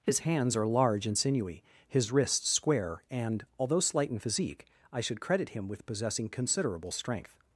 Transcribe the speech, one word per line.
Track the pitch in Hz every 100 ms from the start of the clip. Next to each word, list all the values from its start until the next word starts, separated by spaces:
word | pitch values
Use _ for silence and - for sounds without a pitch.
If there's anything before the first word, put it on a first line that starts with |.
His | - 135
hands | 156 160 123
are | 113 110
large | 117 127 104
and | 107 104
sinewy, | 139 135 95 82 _ - _
his | 135 110
wrists | 139 127 - -
square, | - 156 135 90 82 _
and, | 127 113 110 - -
although | 127 170
slight | - 156 143
in | 113
physique, | 117 - 80 71 - _ _
I | 123
should | - 110
credit | - 190 156
him | 117 98
with | 104 -
possessing | 104 113 - 110
considerable | - 123 - 147 85 87
strength. | - - 110 - - _